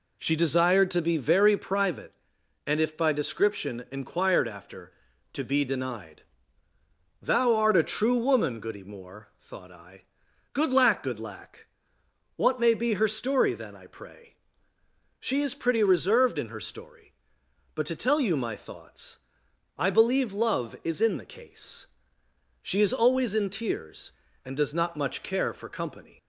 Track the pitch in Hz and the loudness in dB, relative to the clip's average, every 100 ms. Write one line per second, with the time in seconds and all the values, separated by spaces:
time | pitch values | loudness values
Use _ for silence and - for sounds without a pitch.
0 | _ _ - 156 165 165 175 190 190 180 | _ _ -4 0 4 4 4 4 4 2
1 | 156 165 123 185 208 208 - 202 196 120 | 0 0 2 4 4 2 -2 -2 0 -4
2 | 87 _ _ _ _ _ - 151 156 - | -12 _ _ _ _ _ -4 0 0 2
3 | 160 147 147 - 202 - 143 120 123 135 | 0 2 -4 0 0 0 -6 -6 -8 -10
4 | 127 175 190 175 117 104 - 95 87 _ | -6 -2 2 2 0 -6 -12 -14 -16 _
5 | _ _ _ - 113 143 131 131 131 113 | _ _ _ -8 -2 0 0 -2 -4 -6
6 | 82 78 _ _ _ _ _ _ _ _ | -12 -20 _ _ _ _ _ _ _ _
7 | _ _ - 214 254 220 214 190 - - | _ _ -2 2 2 4 4 4 2 0
8 | 226 247 247 262 156 113 113 101 95 101 | 2 2 4 4 2 -2 -6 -8 -10 -12
9 | 90 101 113 _ - 104 90 87 85 98 | -12 -14 -16 _ -14 -14 -12 -18 -18 -20
10 | _ _ _ _ _ - 302 262 247 - | _ _ _ _ _ -2 2 4 4 2
11 | 135 107 110 92 - - - _ _ _ | -4 -6 -8 -10 -16 -20 -20 _ _ _
12 | _ _ _ - 220 254 233 208 233 185 | _ _ _ 0 0 4 2 2 0 0
13 | 214 - 262 277 175 113 107 101 92 - | 0 0 0 2 2 0 -8 -12 -18 -14
14 | 92 80 78 _ _ _ _ _ _ _ | -14 -14 -20 _ _ _ _ _ _ _
15 | _ _ - 277 285 - 240 226 202 175 | _ _ -2 -2 -2 0 0 2 4 4
16 | 165 233 254 160 113 110 - 117 80 76 | 4 4 2 0 -6 -6 -8 -8 -14 -20
17 | - _ _ _ _ _ _ - 151 165 | -20 _ _ _ _ _ _ -6 -4 -2
18 | 247 302 233 147 117 107 - 90 82 - | 2 2 2 0 -2 -6 -10 -14 -12 -10
19 | - - _ _ _ _ _ - 170 180 | -10 -12 _ _ _ _ _ -4 2 4
20 | 233 262 240 196 226 156 117 - 160 156 | 4 4 0 0 0 0 -2 -4 -4 0
21 | 220 151 95 - 80 - - - - _ | 0 0 -8 -14 -14 -10 -8 -8 -10 _
22 | _ _ _ _ _ _ - 196 202 240 | _ _ _ _ _ _ -4 2 2 4
23 | 240 262 240 214 202 - 226 117 78 - | 4 4 0 0 -2 -2 -2 -2 -4 -12
24 | - _ _ _ 131 135 139 147 170 151 | -12 _ _ _ -8 -2 0 0 -2 -2
25 | 139 - - 190 127 - 113 - 165 107 | -4 -4 -4 -2 -2 -4 -12 -6 -8 -8
26 | 85 - | -20 -20